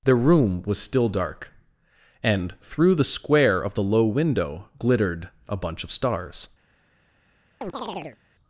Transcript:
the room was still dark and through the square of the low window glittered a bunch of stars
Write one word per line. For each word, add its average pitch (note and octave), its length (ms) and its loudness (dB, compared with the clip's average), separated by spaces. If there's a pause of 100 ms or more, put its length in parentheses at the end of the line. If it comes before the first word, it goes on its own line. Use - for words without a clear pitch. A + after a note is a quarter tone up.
the C3 120 4
room A#2+ 480 4
was G2+ 180 -2
still A#2+ 280 0
dark F#2 420 -6 (720)
and G2 360 -2
through F3+ 360 2
the D3 80 2
square B2 580 2
of F#2+ 140 -6
the G#2 80 0
low G#2+ 220 2
window G#2 640 -2 (120)
glittered G2 500 0 (180)
a - 80 -6
bunch E2 280 -8
of - 80 -10
stars F#2 580 -6 (2000)